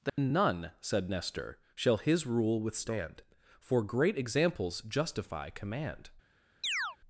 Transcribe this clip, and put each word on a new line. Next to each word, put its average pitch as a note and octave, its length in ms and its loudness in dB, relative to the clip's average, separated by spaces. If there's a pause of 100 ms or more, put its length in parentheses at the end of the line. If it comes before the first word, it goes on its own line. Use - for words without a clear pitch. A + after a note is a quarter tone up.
"Then C3+ 300 0
none G#2 480 2
(said F#2+ 300 -2
Nestor) E2 500 -6 (160)
shall A#2 220 4
his D#3 280 2
rule A2+ 360 2
withstand, G#2+ 600 -6 (380)
For B2 220 2
great A#2+ 360 2
examples C3 640 0
justify G#2+ 720 -4
command." G#2+ 640 -8 (960)